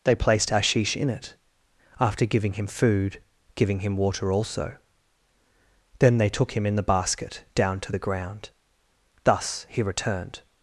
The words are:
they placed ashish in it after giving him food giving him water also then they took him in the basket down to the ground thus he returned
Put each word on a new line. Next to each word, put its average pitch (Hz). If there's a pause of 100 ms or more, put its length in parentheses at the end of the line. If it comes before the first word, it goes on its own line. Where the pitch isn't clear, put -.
they 123
placed 110
ashish 104
in 147
it - (640)
after 117
giving 107
him 101
food 98 (340)
giving 98
him 101
water 98
also 101 (1200)
then 120
they 107
took -
him 104
in 104
the 104
basket - (100)
down 95
to -
the 98
ground 95 (760)
thus -
he 117
returned 95 (220)